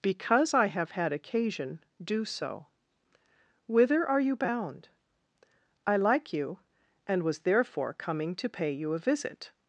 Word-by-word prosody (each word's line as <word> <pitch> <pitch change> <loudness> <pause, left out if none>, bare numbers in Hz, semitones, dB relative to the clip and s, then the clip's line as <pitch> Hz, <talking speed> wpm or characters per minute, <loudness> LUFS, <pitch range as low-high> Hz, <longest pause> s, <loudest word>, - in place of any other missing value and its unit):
"Because 230 +10 +3
I 250 -6 +6
have 170 -5 -3
had 170 -5 -1
occasion 170 - -3 0.2
do 215 +5 -2
so. - - -6 1.0
Whither 250 +8 +5
are 275 0 +3
you 270 -1 +2
bound? 235 -2 -3 1.0
I 205 0 +4
like 225 +8 +3
you, 160 +3 -4 0.5
and 190 -3 +1
was 160 -2 -1
therefore 225 +9 +1
coming 165 0 -4
to 245 - -3
pay 160 -10 -3
you 155 +3 -4
a - - -1
visit." 275 - -2
200 Hz, 140 wpm, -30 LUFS, 165-245 Hz, 1.0 s, I